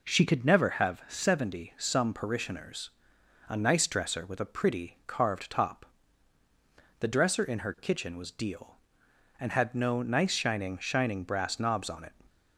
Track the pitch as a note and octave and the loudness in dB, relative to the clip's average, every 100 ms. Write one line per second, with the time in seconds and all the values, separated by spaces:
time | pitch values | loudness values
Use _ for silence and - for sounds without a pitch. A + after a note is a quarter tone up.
0 | - - E3 C#3 B2 F#3+ G#2+ - F#2 F2+ | 2 4 6 4 6 6 4 2 0 0
1 | - - - E3+ A2+ F2+ E2 - - C3+ | -12 -2 0 2 -2 -6 -12 -8 0 0
2 | A2+ G2+ G#2 A#2 - E2+ D#2+ - - _ | 0 -2 -4 -2 -4 -8 -10 -12 -14 _
3 | _ _ _ _ - G#2+ A2 E3 - G2+ | _ _ _ _ -6 0 2 4 2 0
4 | E2+ E2+ F2+ F#2 G#2+ - G3 F#2 E2+ _ | -2 -6 -8 -6 -6 0 0 0 -8 _
5 | - - A#2 F#2+ - - F#2+ - - _ | -12 0 0 0 -2 0 0 -2 -20 _
6 | _ _ _ _ _ _ _ - _ _ | _ _ _ _ _ _ _ -20 _ _
7 | A2+ B2+ F3+ - F#3 A2+ G2 - - F3+ | 0 4 4 2 0 -2 -4 -4 -2 -2
8 | F2 F2 F2+ - G#2+ E2+ - _ _ _ | -4 -8 -12 -6 -6 -6 -14 _ _ _
9 | _ _ _ _ B2 C3 A#2 A#2+ B2 A#2+ | _ _ _ _ -2 0 0 2 0 0
10 | A#2+ B2 F#3 - B2 G#2+ F#2+ F#2 - C3+ | 0 2 2 0 0 -2 -4 -6 -2 0
11 | B2 G2 F2 G2 F2+ - A#2 G#2+ F#2 E2 | 0 -2 -2 -2 -2 -2 0 0 -4 -10
12 | D#2+ _ - _ _ | -14 _ -20 _ _